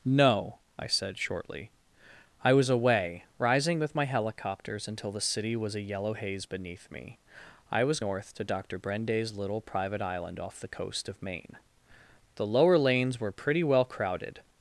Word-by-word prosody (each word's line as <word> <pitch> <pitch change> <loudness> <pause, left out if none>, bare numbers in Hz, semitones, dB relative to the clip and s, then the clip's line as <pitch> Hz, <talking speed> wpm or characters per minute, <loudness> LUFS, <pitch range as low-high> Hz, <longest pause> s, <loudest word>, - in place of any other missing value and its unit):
"No," 130 -8 +5 0.2
I - - -7
said - - +1
shortly. - - -5 0.7
I 130 - +7
was 135 -1 +6
away, 115 -9 +3
rising 140 +8 +3
with 155 0 -2
my 145 -2 +2
helicopters 110 -3 -4
until 105 -1 -7
the 105 - -7
city 110 +3 0
was 110 -2 -3
a 105 - -4
yellow 100 +1 -4
haze 95 -3 -6
beneath 90 -2 -10
me. 60 +1 -14 0.5
I - - +3
was 155 +3 +1
north 100 -1 -5
to 110 - -6
Doctor 95 -1 -5
Brende's 110 +2 -2
little 100 +2 -4
private 100 0 -4
island 90 -3 -5
off - - -10
the - - -10
coast - - -6
of - - -11
Maine. - - -9 0.8
The - - -2
lower 165 - +7
lanes 130 -2 +3
were 105 -3 -4
pretty 150 - +1
well 135 -4 +6
crowded. 125 - -5
110 Hz, 170 wpm, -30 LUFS, 100-130 Hz, 0.8 s, I